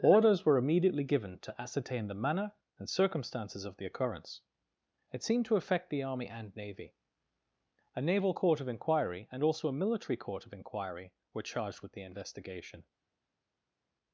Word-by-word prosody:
Orders 210 -3 +9
were 150 -3 +8
immediately 155 +3 +4
given 115 -10 0
to - - -9
ascertain 125 -2 -3
the 100 - -6
manner 160 - 0 0.3
and - - -8
circumstances 125 - 0
of 100 -1 -9
the 100 - -8
occurrence. 110 - -4 0.7
It - - -6
seemed 235 +1 +2
to 220 -1 +4
affect 180 -1 0
the 145 -2 0
army 130 -2 -3
and 110 -2 -11
navy. 105 -2 -10 1.0
A - - -3
naval 190 +5 +3
court 165 -4 +3
of 130 - -4
inquiry 120 - 0
and 130 +3 -5
also 155 +1 +3
a 145 - -1
military 205 +9 0
court - - -8
of - - -19
inquiry 90 +2 -7 0.2
were - - -4
charged - - -5
with - - -14
the 100 - -10
investigation. 95 -1 -11
135 Hz, 160 wpm, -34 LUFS, 105-175 Hz, 1.0 s, Orders